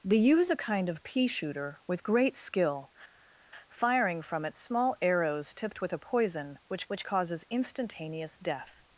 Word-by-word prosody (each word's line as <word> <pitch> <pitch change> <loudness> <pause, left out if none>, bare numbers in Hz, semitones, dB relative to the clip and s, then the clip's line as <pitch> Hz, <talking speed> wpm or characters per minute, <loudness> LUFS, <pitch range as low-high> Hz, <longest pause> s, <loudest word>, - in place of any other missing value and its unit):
They 200 +3 +5
use 310 +11 +7
a 335 - +4
kind 200 - -1
of 160 -3 -6
pea 255 -1 +1
shooter 145 -8 -3
with 180 0 -3
great 245 +5 +3
skill, 145 -7 +2 0.8
firing 235 -9 +2
from 155 0 -5
it 155 - -7
small 245 +1 +1
arrows 165 -5 +2
tipped 215 -2 -6
with 185 -1 -4
a 170 - -3
poison 160 - -1
which 185 -2 -3
which 200 -1 -4
causes 180 -3 -1
instantaneous 165 - -2
death. - - -7
185 Hz, 160 wpm, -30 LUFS, 160-235 Hz, 0.8 s, use